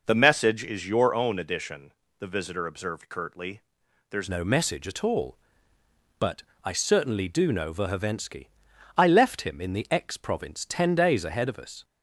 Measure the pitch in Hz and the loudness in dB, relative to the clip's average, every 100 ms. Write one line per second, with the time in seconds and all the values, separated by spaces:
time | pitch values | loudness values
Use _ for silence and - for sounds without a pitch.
0 | - 113 139 147 113 110 120 104 90 110 | 2 6 6 6 2 2 -6 -8 -2 2
1 | 123 117 123 98 82 85 - 71 71 _ | 4 2 -2 -2 -4 -6 -6 -12 -16 _
2 | _ _ 98 98 87 90 85 78 90 82 | _ _ -6 -4 -4 -6 -8 -6 -8 -8
3 | - - 85 87 90 101 _ _ _ _ | -10 -10 -10 -10 -12 -12 _ _ _ _
4 | _ 101 95 87 87 139 - 71 95 - | _ -8 -4 -4 0 0 0 -6 -10 -4
5 | 214 220 64 - _ _ _ _ _ _ | -2 -2 -4 -12 _ _ _ _ _ _
6 | _ _ 90 - - _ 95 90 - 208 | _ _ -4 -4 -16 _ -6 -6 2 2
7 | 131 104 92 156 180 95 78 82 95 95 | 2 -2 -2 0 0 0 -2 -4 -2 -2
8 | 104 110 - 69 - _ _ _ - - | -2 -4 -8 -12 -16 _ _ _ -4 4
9 | 180 180 254 - - 71 92 98 - 170 | 8 8 6 2 -8 -6 -4 -4 0 -2
10 | - - - 87 - 82 - - 175 170 | -2 -10 -4 -4 -4 -12 -8 0 2 4
11 | 175 120 82 101 127 117 - - - _ | 4 2 0 -2 -4 -4 -14 -18 -20 _